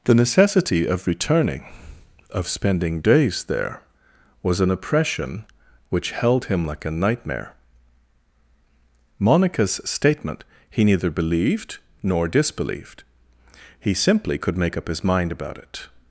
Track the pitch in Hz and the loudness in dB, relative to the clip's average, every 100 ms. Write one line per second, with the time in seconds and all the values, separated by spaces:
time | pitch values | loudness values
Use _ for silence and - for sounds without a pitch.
0 | - 117 120 - 202 - - 85 82 92 | 4 4 4 4 4 4 2 0 0 0
1 | - 85 - 165 117 69 - - - - | -2 -2 0 2 0 -4 -12 -18 -18 -20
2 | - _ _ 95 87 - 101 90 85 82 | -20 _ _ -6 -4 -2 0 2 0 0
3 | 104 143 123 - - 64 50 - _ _ | 4 4 4 -2 -6 -4 -4 -8 _ _
4 | _ _ _ _ 92 90 92 92 - 151 | _ _ _ _ -2 2 2 0 0 0
5 | 156 - 67 92 - _ _ _ _ 90 | 0 -4 -6 -10 -14 _ _ _ _ -4
6 | - - 120 127 - 92 80 76 80 82 | -4 -2 2 2 0 -2 -2 -6 -6 -2
7 | 98 120 - 60 - _ _ _ _ _ | -2 -2 -6 -8 -8 _ _ _ _ _
8 | _ _ _ _ _ _ _ _ _ _ | _ _ _ _ _ _ _ _ _ _
9 | _ _ 101 160 185 - 104 - - - | _ _ 2 4 2 0 -2 -2 -8 0
10 | 143 151 80 - - _ _ - 104 95 | 0 0 -6 -10 -16 _ _ 2 4 4
11 | 90 85 82 85 107 214 - - _ _ | 0 -2 0 2 0 -2 -6 -16 _ _
12 | 98 87 85 131 151 - 69 60 - - | -2 0 0 0 0 -4 -6 -6 -12 -20
13 | - _ _ _ _ - - _ 107 95 | -20 _ _ _ _ -20 -20 _ -2 0
14 | - 214 131 73 - 87 85 - - 82 | 2 2 0 -2 -2 0 -2 -2 -6 -4
15 | 92 92 87 76 73 - - - - - | 0 0 0 -4 -10 -10 -16 -18 -18 -20
16 | _ | _